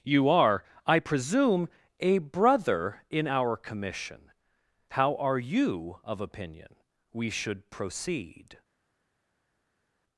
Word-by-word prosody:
You 140 +1 +4
are, 170 +3 +5 0.2
I 160 +1 +7
presume, 175 - +2 0.3
a 190 +2 +4
brother 240 - +2
in 155 -1 -1
our 125 -5 0
commission, 100 -5 -9 0.6
how 135 +2 +2
are 135 -2 0
you 120 - -2
of - - -7
opinion 80 -2 -12 0.4
we 115 0 -4
should 100 0 -5
proceed?" - - -7
140 Hz, 100 wpm, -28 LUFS, 115-175 Hz, 0.6 s, I